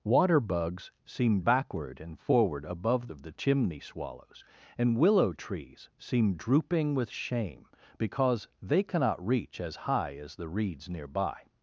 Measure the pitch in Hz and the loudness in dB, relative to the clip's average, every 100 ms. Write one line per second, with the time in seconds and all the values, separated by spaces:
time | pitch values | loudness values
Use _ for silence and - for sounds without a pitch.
0 | 107 127 180 160 107 87 82 90 - _ | 4 4 6 2 2 -2 -2 -6 -12 _
1 | - - 120 101 90 127 131 85 69 - | -16 0 2 4 4 2 0 -6 -6 -10
2 | 85 78 - 127 101 73 76 87 107 123 | -12 -10 2 4 4 0 -6 -4 0 0
3 | 120 76 80 - - 139 110 73 - 85 | -4 -12 -12 -4 0 2 2 -2 -10 -8
4 | 69 64 - - - - - - 120 117 | -8 -10 -18 -20 -20 -20 -16 -2 0 4
5 | 175 214 110 80 - 90 65 - - _ | 4 6 2 0 -8 -8 -8 -18 -20 _
6 | - 123 110 85 - 139 - 170 147 139 | -2 2 4 2 2 2 2 -2 0 -2
7 | 117 - - 120 98 62 - _ - _ | -4 -6 -6 -4 -4 -8 -20 _ -20 _
8 | 113 - 131 117 - _ 95 165 202 170 | -4 0 2 0 -4 _ 0 0 0 0
9 | 123 73 92 127 - - 85 - - 131 | 0 0 0 0 -2 -8 -8 -6 -4 -2
10 | 78 69 73 - 82 92 104 73 - 87 | -2 -8 -12 -8 -4 -2 -2 -4 -8 -8
11 | 71 76 90 - _ _ | -4 -4 -4 -6 _ _